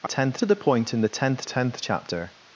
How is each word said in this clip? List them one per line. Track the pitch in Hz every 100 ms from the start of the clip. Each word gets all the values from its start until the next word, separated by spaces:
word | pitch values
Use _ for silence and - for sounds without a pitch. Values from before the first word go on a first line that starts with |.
I | -
tenth | - 135 131
to | 208
the | 202
point | - 120 117
in | 117
the | 110
tenth | - 135 131
tenth | - 131 127 120
chapter. | - 101 - 87 87 - -